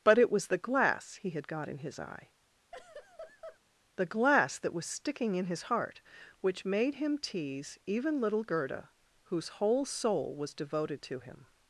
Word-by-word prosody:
But 215 +1 +10
it 240 -2 +8
was 205 -3 +2
the 185 - +1
glass 245 +5 +2
he 190 -3 -6
had 150 -4 -7
got 155 -3 -6
in - - -9
his - - -10
eye; - - -12 1.7
the 185 - +1
glass 250 +9 +5
that - - -3
was 170 -4 -4
sticking 235 - -2
in 185 +1 0
his 175 -3 -4
heart, 240 - -1 0.4
which 185 0 -1
made 230 +9 +2
him 295 +1 0
tease 145 - -6
even 260 +10 0
little 215 0 +1
Gerda, 165 -8 -3 0.3
whose 165 -2 -3
whole 240 +7 +2
soul 230 - 0
was 145 0 -6
devoted 155 -1 -4
to 130 - -7
him. 125 0 -18
195 Hz, 170 wpm, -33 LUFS, 155-240 Hz, 1.7 s, But